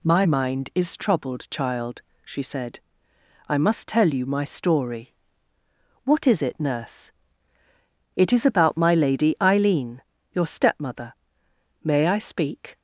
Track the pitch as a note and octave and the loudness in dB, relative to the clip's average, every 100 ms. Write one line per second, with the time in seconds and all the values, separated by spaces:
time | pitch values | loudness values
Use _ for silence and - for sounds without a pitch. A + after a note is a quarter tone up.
0 | E3 F3 F#3+ C#3 C3 C3 C3+ - F3 - | 2 2 2 0 0 -4 -4 -4 -4 -4
1 | - E3+ C3 B2 - - C3 B2 A#2+ A#2+ | -2 -2 -2 -8 -8 -6 -4 -4 -6 -10
2 | _ _ - - C3 C#3 B2 - _ _ | _ _ -12 -8 -6 -6 -8 -10 _ _
3 | _ _ _ _ - C#3+ E3 - - A3+ | _ _ _ _ -2 2 2 0 -2 2
4 | F#3 C3+ B2+ C#3 C#3+ - F#3 D#3 B2 A#2 | 2 2 -2 -4 -4 -4 0 0 0 -8
5 | A2+ _ _ _ _ _ _ _ _ _ | -12 _ _ _ _ _ _ _ _ _
6 | - D4 C#4 F#3+ B2+ - D3 A#2+ A2+ - | 0 2 4 2 0 -2 -2 -2 -8 -18
7 | - _ _ _ _ _ _ _ _ _ | -20 _ _ _ _ _ _ _ _ _
8 | _ - F#3 A#3+ C#4 F#3+ D#3+ - E3+ E3+ | _ 0 2 4 2 4 2 4 2 4
9 | C#3+ C3+ D#3 - F#3 G3+ G#3 E3+ A#2+ B2 | 2 2 0 2 2 4 2 0 -2 -10
10 | _ _ _ F3+ E3 - - - C#3 - | _ _ _ -4 -4 2 0 0 -8 -8
11 | A#2 - _ _ _ _ _ _ D3+ D3 | -14 -16 _ _ _ _ _ _ 0 2
12 | D#3+ G#3 - - C#3+ - - - | 2 0 -4 -4 -4 -6 -16 -20